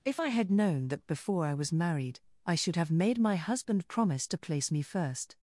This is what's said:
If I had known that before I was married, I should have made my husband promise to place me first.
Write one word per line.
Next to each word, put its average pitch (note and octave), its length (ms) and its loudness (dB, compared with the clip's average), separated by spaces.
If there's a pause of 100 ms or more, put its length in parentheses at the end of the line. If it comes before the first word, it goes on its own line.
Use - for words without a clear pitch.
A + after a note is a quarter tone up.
If C#4 160 -2
I D#4+ 100 0
had A3+ 220 0
known F#3 380 2
that C#3+ 200 -6
before E3 380 -2
I D3 80 0
was C#3+ 200 -2
married, D#3+ 480 0 (240)
I E3+ 100 2
should E3+ 220 0
have E3 120 0
made F#3+ 280 4
my G#3+ 180 2
husband G3 540 -2
promise F3 380 0
to F3 100 -4
place D3 340 -2
me D3 100 0
first. C#3+ 540 -4 (180)